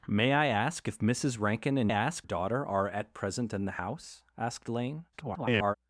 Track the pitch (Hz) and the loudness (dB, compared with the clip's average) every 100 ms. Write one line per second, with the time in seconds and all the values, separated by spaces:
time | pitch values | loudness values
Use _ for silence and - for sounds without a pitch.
0 | - 104 123 143 147 104 127 - - - | 2 2 4 4 4 2 0 -2 -8 0
1 | 104 123 143 120 104 110 143 135 107 104 | 2 2 0 0 0 2 0 2 2 2
2 | 123 - - 92 95 123 147 98 98 101 | 0 -2 -4 -2 0 -2 0 0 0 -2
3 | 107 - 101 110 117 101 98 92 90 90 | -6 -4 -4 -2 -2 -2 -4 -4 -6 -6
4 | - - _ - 117 - - 117 123 156 | -12 -20 _ -6 -6 -6 -6 -4 -4 -6
5 | - - 139 90 117 113 101 101 | -12 -12 -8 -4 2 2 2 0